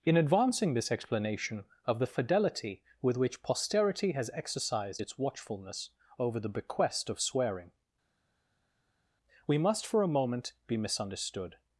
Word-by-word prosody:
In 165 Hz, 0 st, +6 dB
advancing 200 Hz, -, +5 dB
this 115 Hz, -2 st, 0 dB
explanation 105 Hz, -1 st, -2 dB, 0.2 s
of 120 Hz, -2 st, +1 dB
the 130 Hz, -, +2 dB
fidelity 170 Hz, -, +1 dB, 0.2 s
with 125 Hz, -1 st, +3 dB
which 130 Hz, -1 st, 0 dB
posterity 200 Hz, +7 st, +2 dB
has 135 Hz, -6 st, -3 dB
exercised -, -, -3 dB
its -, -, -7 dB
watchfulness 110 Hz, -7 st, -5 dB, 0.3 s
over 120 Hz, -2 st, 0 dB
the 110 Hz, 0 st, -5 dB
bequest 105 Hz, -, -1 dB
of -, -, -5 dB
swearing, 100 Hz, -10 st, 0 dB, 1.8 s
we 145 Hz, 0 st, +4 dB
must 210 Hz, +6 st, +3 dB
for 220 Hz, -2 st, +3 dB
a 195 Hz, -, +3 dB
moment 125 Hz, -5 st, 0 dB, 0.2 s
be 115 Hz, -, -1 dB
misunderstood. 105 Hz, -3 st, -3 dB
125 Hz, 130 wpm, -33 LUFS, 110-170 Hz, 1.8 s, In